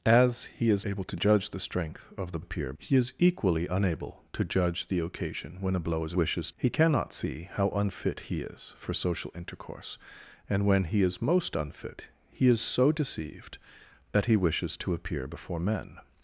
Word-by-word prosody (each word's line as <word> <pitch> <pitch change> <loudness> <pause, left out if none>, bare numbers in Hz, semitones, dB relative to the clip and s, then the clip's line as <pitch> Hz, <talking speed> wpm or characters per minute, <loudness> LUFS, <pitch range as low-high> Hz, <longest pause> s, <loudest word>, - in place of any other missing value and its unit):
As 120 +1 +6
he 115 -2 0
is 100 -1 +3
able 100 -2 -3
to 95 - -7
judge 105 +3 +3
the 95 - -6
strength 85 -3 -4
of 90 -3 -6
the 85 - -3
appear, 65 -3 -6
he 135 - -1
is 125 -1 +4
equally 95 - +3
unable 90 -3 -2
to - - -1
judge 90 -2 0
the 90 -3 0
occasion 85 0 -6
when 95 -1 -1
a 90 - 0
blow 80 -1 -2
is 80 - -6
wishes. 85 -3 0
He 125 - +1
cannot 155 -2 +3
see 85 +4 -3
how 100 -1 +1
unfit 100 -1 -3
he - - -1
is - - -9
for - - -6
social 90 -2 -1
intercourse, 85 -1 -10 0.5
and 100 0 +1
when 100 -2 +4
he 100 +5 +1
is 90 -1 +1
most 170 - +2
unfit 75 -3 -8 0.2
he 130 - +2
is 120 -3 +6
so 130 +5 +6
deceived 135 - -4 0.6
that 105 - +3
he 115 -2 +5
wishes 90 -5 0
to 90 - -2
appear 80 -6 -5
before 85 +3 -7
men. 105 +6 -3
95 Hz, 190 wpm, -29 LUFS, 85-110 Hz, 0.6 s, As